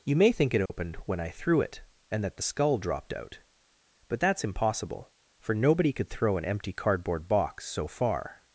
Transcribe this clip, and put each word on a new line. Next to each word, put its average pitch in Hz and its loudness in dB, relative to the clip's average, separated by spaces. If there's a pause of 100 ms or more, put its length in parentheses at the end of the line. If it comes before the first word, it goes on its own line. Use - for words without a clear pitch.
You 139 0
may 196 6
think 147 2
it 104 4
opened 85 -4 (100)
when 92 -2
I 82 -4
threw 165 0
it, - -4 (280)
and 107 -2
that 95 -4
the - -6
skull 143 0
dropped 78 -4
out; - -10 (720)
but 117 -2
that's 185 2
impossible, - -2 (300)
for - -2
nobody 147 4
could - -2
throw 104 2
an 82 0
empty 98 -2
cardboard 90 0
box 98 0
so 76 -4
far. - -4 (140)